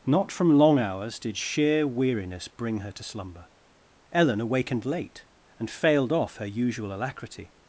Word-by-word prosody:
Not 185 +9 +2
from 165 -5 +5
long 150 -1 +7
hours 105 0 -4
did 110 -4 -7
sheer 150 +7 +2
weariness 115 - -2
bring 115 -3 -6
her 100 0 -10
to - - -14
slumber. 90 -5 -12 0.6
Ellen 155 -11 +3
awakened 125 0 -2
late - - -6 0.3
and 115 -1 -6
failed 150 -3 +2
off 165 - -1
her 105 - -7
usual 110 -1 -4
alacrity. 95 - -9
120 Hz, 155 wpm, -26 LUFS, 105-145 Hz, 0.6 s, long